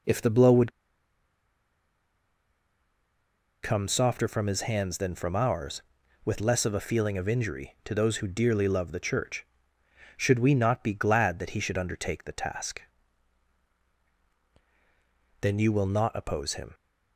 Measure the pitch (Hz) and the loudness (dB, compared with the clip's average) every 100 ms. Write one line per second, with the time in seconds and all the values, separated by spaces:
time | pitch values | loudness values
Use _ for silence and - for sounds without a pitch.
0 | - 110 120 110 123 123 120 _ _ _ | 0 0 2 6 8 8 4 _ _ _
1 | _ _ _ _ _ _ _ _ _ _ | _ _ _ _ _ _ _ _ _ _
2 | _ _ _ _ _ _ _ _ _ _ | _ _ _ _ _ _ _ _ _ _
3 | _ _ _ _ _ _ - 107 98 - | _ _ _ _ _ _ -4 -2 0 0
4 | 123 - 113 113 104 95 - 107 95 87 | 0 0 -2 -2 -2 -2 -2 -2 -2 -4
5 | 95 85 87 95 127 85 69 - _ _ | -6 -4 -4 -2 -2 -2 -6 -12 _ _
6 | _ _ - 104 107 120 120 101 - 117 | _ _ -6 -2 0 0 0 -2 -2 0
7 | 107 98 92 123 107 67 69 _ - 107 | 0 -2 -2 -2 -2 -6 -12 _ -6 0
8 | 113 113 104 92 120 107 98 95 87 87 | 0 0 -4 0 2 2 2 0 -2 -6
9 | - 127 - - _ _ _ _ _ _ | -4 -4 -4 -12 _ _ _ _ _ _
10 | - - - 123 127 139 113 123 113 101 | -20 -4 2 4 4 4 2 0 -2 0
11 | 107 110 101 85 90 110 - 92 90 - | 2 4 2 -2 -6 -6 -4 -4 -4 -6
12 | - 78 76 - - - - - - _ | -6 -6 -10 -8 -8 -8 -10 -12 -18 _
13 | _ _ _ _ _ _ _ _ _ _ | _ _ _ _ _ _ _ _ _ _
14 | _ _ _ _ _ _ _ _ _ _ | _ _ _ _ _ _ _ _ _ _
15 | _ _ _ _ 101 104 110 104 95 104 | _ _ _ _ -2 2 2 2 0 0
16 | 110 - - 78 71 - 62 - _ _ | 0 -4 -6 -6 -6 -8 -12 -18 _ _
17 | _ | _